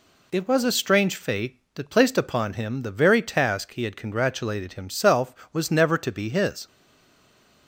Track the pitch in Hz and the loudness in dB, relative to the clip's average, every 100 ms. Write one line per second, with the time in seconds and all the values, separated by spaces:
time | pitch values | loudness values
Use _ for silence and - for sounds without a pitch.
0 | _ _ _ 185 190 262 240 - - 196 | _ _ _ -4 0 0 2 -2 4 4
1 | 196 - - 101 123 _ _ - 139 214 | 4 -2 -4 -4 -4 _ _ -14 0 4
2 | 254 196 - 123 107 98 107 131 120 95 | 4 2 -2 -2 -2 -4 -4 -4 -6 2
3 | 165 226 226 - 127 98 - - 113 - | 4 4 2 0 0 0 -6 -6 -6 -6
4 | 107 107 131 - 117 104 92 - 95 - | -6 -2 -2 -2 -6 -6 -8 -12 -10 2
5 | 208 127 131 - - 156 165 156 160 160 | 4 4 0 -10 -8 -6 0 2 4 2
6 | - 101 107 160 165 - - _ _ _ | -4 -6 -4 -2 -2 -4 -16 _ _ _
7 | _ _ _ _ _ _ | _ _ _ _ _ _